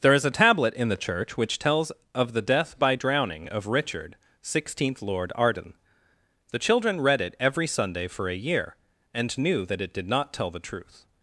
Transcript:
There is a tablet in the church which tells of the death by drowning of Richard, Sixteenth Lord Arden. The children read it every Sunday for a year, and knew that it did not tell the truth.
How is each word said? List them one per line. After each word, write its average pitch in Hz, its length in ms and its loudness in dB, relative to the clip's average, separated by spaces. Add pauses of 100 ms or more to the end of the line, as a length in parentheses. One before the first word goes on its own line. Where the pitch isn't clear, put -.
There 139 140 8
is 139 100 0
a 143 60 2
tablet 190 420 4
in 120 160 -2
the 98 80 0
church 90 400 -4
which 113 220 -2
tells 156 320 0 (240)
of 123 180 0
the 113 80 0
death 131 380 0
by 131 160 4
drowning 131 560 -2
of 104 180 -4
Richard, 107 480 -4 (260)
Sixteenth - 600 -4
Lord 92 340 -4
Arden. 117 380 0 (800)
The 127 60 -4
children 214 420 2
read 135 200 4
it 90 160 -4
every 139 300 0
Sunday 90 400 -2
for 92 220 -4
a 90 60 -2
year, 117 420 -4 (360)
and 120 240 -4
knew 147 280 0
that 98 160 -4
it 92 120 -4
did 90 140 -6
not 127 260 -2
tell 92 180 -4
the 85 100 -10
truth. - 440 -14 (180)